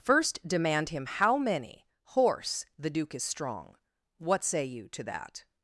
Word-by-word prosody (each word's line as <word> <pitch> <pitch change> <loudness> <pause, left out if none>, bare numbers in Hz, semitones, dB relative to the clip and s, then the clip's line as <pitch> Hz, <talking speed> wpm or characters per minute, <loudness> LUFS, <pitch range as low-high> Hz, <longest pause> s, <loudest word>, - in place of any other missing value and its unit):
'First 295 - +4
demand 160 -3 +2
him 145 -5 -6
how 205 - +4
many 280 - -2 0.2
horse 255 -3 +2
the 160 +2 -3
duke 155 -1 -3
is 135 - -6
strong.' - - -5 0.4
What 185 +3 +1
say 155 -5 +2
you 120 -6 -9
to - - -8
that? - - -9
165 Hz, 160 wpm, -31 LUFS, 150-210 Hz, 0.4 s, First